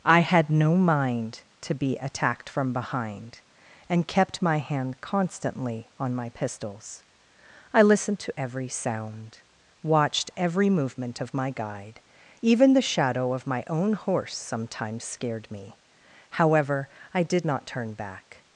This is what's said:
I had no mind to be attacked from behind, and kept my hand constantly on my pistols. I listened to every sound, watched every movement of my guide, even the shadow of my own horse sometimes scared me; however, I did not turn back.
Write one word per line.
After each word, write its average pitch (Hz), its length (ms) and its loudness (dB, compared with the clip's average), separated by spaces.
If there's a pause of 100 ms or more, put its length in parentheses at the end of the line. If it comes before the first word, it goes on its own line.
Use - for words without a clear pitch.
I 170 180 8
had 165 280 4
no 156 260 4
mind 135 680 2 (180)
to - 140 -4
be 135 260 -2
attacked - 480 -4
from 131 240 -2
behind, 113 680 -6 (460)
and 175 200 2
kept - 340 0
my 165 160 2
hand 131 420 -4
constantly 131 880 -4 (100)
on 127 160 -2
my 120 140 -6
pistols. - 760 -8 (680)
I 226 120 6
listened 208 360 4
to - 160 -8
every 131 320 -6
sound, 110 720 -8 (440)
watched 156 520 2
every 180 360 2
movement 131 500 -2
of 127 140 -8
my 135 160 -2
guide, 107 500 -10 (400)
even 240 320 6
the 262 80 6
shadow 127 520 0
of 127 120 -6
my 127 240 -4
own 180 240 0
horse - 440 -2
sometimes 113 680 -8
scared 113 480 -8
me; 104 240 -14 (560)
however, 143 560 2 (260)
I 180 100 0
did 170 220 0
not 147 220 -2
turn 113 300 -8
back. 98 480 -14 (120)